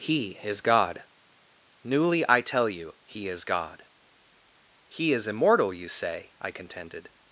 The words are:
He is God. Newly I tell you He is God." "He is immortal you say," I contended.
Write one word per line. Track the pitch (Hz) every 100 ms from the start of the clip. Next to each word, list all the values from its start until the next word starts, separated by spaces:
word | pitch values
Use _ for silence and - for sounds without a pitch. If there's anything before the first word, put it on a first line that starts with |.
He | - 156 101 90
is | 107 104
God. | 113 117 90 85 - _ _ _ _ _ _ _
Newly | 120 139 170 170 -
I | 123
tell | - 127 117
you | 87 80 -
He | - 107 98
is | 90
God." | - 90 80 85 - _ _ _ _ _ _ _ _ _ _
"He | - 160
is | 123 107
immortal | 107 175 226 104
you | 90 87
say," | - 90 82 - _
I | 95
contended. | 90 90 - 82 85 85 _ _